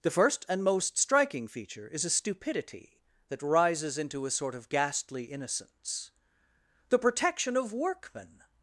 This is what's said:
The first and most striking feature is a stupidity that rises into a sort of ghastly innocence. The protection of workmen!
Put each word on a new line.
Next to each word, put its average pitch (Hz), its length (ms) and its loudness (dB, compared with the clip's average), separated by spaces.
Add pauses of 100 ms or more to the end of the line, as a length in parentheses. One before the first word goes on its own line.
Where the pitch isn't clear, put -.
The 160 80 2
first 208 380 2
and 190 140 0
most 190 340 2
striking 269 500 2
feature 107 420 -12
is 156 180 -4
a 170 40 -2
stupidity - 920 -4 (280)
that 135 140 -6
rises 156 560 2
into 139 260 -4
a 131 60 -4
sort 131 240 -4
of 117 140 -14
ghastly 139 560 -2
innocence. - 840 -10 (800)
The 247 100 6
protection 247 580 2
of 240 160 -2
workmen! - 680 -6 (220)